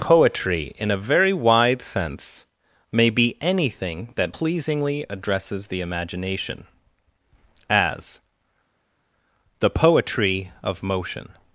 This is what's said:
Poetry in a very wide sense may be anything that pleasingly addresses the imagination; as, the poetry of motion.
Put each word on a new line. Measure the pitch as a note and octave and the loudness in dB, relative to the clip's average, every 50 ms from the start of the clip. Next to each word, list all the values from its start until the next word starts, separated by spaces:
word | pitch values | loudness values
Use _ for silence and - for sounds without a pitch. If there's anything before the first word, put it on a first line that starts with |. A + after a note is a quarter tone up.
Poetry | - - E3 E3 C#3+ A#2 - - - F#2+ F2+ E2 D2 - - - | 6 6 6 6 6 4 2 0 -2 -2 -2 -2 -4 -8 -8 -4
in | G#2+ G#2 | -2 0
a | G#2 | 0
very | F#2+ G2+ A2+ C#3+ F3 F#3+ F#3+ | -2 0 0 2 2 4 2
wide | G3 E3 A#2+ A2+ A2+ A2+ A#2+ B2 C3 B2 | 0 2 4 6 6 6 6 4 2 0
sense | - - - G#2 E2+ D2+ C#2 - - - - - _ _ _ _ _ _ _ _ _ _ | -6 -6 -4 -4 -4 -4 -6 -10 -12 -14 -14 -16 _ _ _ _ _ _ _ _ _ _
may | - A#2 A#2 A#2 | 2 4 4 4
be | A2 B2 A#2+ A#2+ - _ | 4 2 0 0 -2 _
anything | - F3 F#3+ F#3+ D#3+ A#2+ - - F#2+ F2+ E2 E2 A2 A#2 - | -4 -2 0 0 -2 -2 -4 -6 -8 -6 -6 -8 -10 -8 -2
that | - F#2 E3+ | -2 -2 -2
pleasingly | - - D#3+ D#3+ F3 F3 - - D3+ D3 C#3+ C#3+ C#3+ D3 D3 - | -2 -4 -4 -2 -2 -2 -2 -2 -2 -2 -2 -2 -4 -4 -6 -8
addresses | G3+ F#2+ F#2 G#2 G2 F#2+ - - G#2 G2 F#2+ - | -10 -8 -2 -2 -2 -2 -2 -6 -8 -8 -6 -6
the | G2 F#2 | -6 -6
imagination; | F2+ F2 F2 E2+ E2+ E2 - F2+ F#2 F#2+ F#2+ F#2+ - - - - - _ _ _ _ _ _ _ _ _ _ _ _ _ _ _ _ _ _ _ _ - | -4 -4 -4 -6 -6 -6 -6 -6 -4 -4 -6 -6 -6 -10 -10 -12 -14 _ _ _ _ _ _ _ _ _ _ _ _ _ _ _ _ _ _ _ _ 2
as, | G#2 G2+ F#2 E2 - - - - - - _ _ _ _ _ _ _ _ _ _ _ _ _ _ _ _ _ _ _ _ _ _ _ _ _ _ _ _ | 2 4 4 2 -2 -6 -12 -14 -16 -18 _ _ _ _ _ _ _ _ _ _ _ _ _ _ _ _ _ _ _ _ _ _ _ _ _ _ _ _
the | - G2+ | 0 0
poetry | - - - E3 E3+ C3+ - - - - G#2+ F#2+ F#2+ F#2+ F#2+ F#2+ - - | 2 4 4 6 4 4 2 0 -2 0 0 0 0 -2 -6 -10 -16 -8
of | - G2+ F#2 - - | -6 -6 -6 -4 -4
motion. | G2 F#2+ F#2 F2 - - - - - - - _ _ | -2 -2 -2 -4 -6 -10 -12 -12 -14 -20 -20 _ _